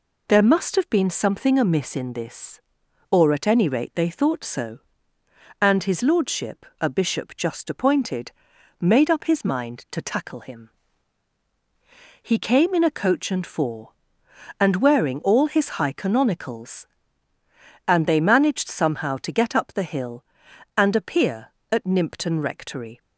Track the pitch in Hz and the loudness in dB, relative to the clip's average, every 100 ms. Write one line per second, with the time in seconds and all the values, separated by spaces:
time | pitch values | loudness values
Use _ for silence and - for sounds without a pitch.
0 | _ _ - 208 214 330 - - - 208 | _ _ 2 4 6 4 2 -4 0 0
1 | 190 - 202 196 269 269 214 160 - 139 | 0 0 -2 0 2 2 2 0 -2 -8
2 | 127 120 117 - - - _ _ _ _ | -6 -8 -10 -14 -20 -20 _ _ _ _
3 | _ 185 156 147 208 240 175 127 123 - | _ 4 4 4 2 2 2 -2 -4 -4
4 | 170 - - 330 - - 113 117 _ _ | -4 0 -2 -2 -8 -8 -8 -10 _ _
5 | _ _ _ _ - - 202 196 196 175 | _ _ _ _ -20 0 2 2 0 0
6 | 254 339 269 - 113 - - _ 156 135 | 2 2 0 -6 -8 -12 -20 _ -2 -2
7 | 175 - - - 160 - - - 262 285 | -2 -4 -10 -6 -6 -6 -12 -2 0 2
8 | - 120 - _ _ _ _ _ 175 233 | -2 -6 -10 _ _ _ _ _ 2 4
9 | 302 330 - 320 - 127 120 120 - - | 4 0 0 -2 0 -4 -6 -12 -12 -10
10 | - 185 - 123 - 117 113 _ _ _ | -8 -8 -8 -14 -14 -18 -20 _ _ _
11 | _ _ _ _ _ _ _ _ _ - | _ _ _ _ _ _ _ _ _ -20
12 | - _ - 220 - 254 359 359 330 - | -20 _ -2 -2 2 2 4 2 0 0
13 | 190 175 - 185 175 - 131 110 113 _ | -2 -2 -2 -4 -4 -4 -4 -4 -16 _
14 | _ _ _ - - - 196 185 269 285 | _ _ _ -20 -20 0 0 4 4 4
15 | 151 131 196 233 302 311 - - 143 - | 0 -2 2 2 2 0 -2 -4 -4 -2
16 | 190 233 262 190 - 113 120 - - _ | -2 0 0 -2 -8 -12 -14 -20 -20 _
17 | _ _ _ _ _ _ - _ - 170 | _ _ _ _ _ _ -20 _ 0 2
18 | 156 156 170 247 302 - - - 160 151 | 4 2 4 4 4 0 -10 -2 -2 0
19 | 147 135 - 147 - - - - 180 147 | -6 -6 -4 -2 0 -2 -2 -8 -6 -6
20 | 123 120 _ _ _ - - - 202 208 | -6 -10 _ _ _ -20 -6 0 2 2
21 | - 349 214 113 110 _ _ 240 185 185 | -2 0 0 -2 -16 _ _ -4 0 0
22 | 165 - 170 160 139 - - 135 113 120 | -2 -4 -4 -2 -4 -8 -12 -12 -12 -16
23 | _ | _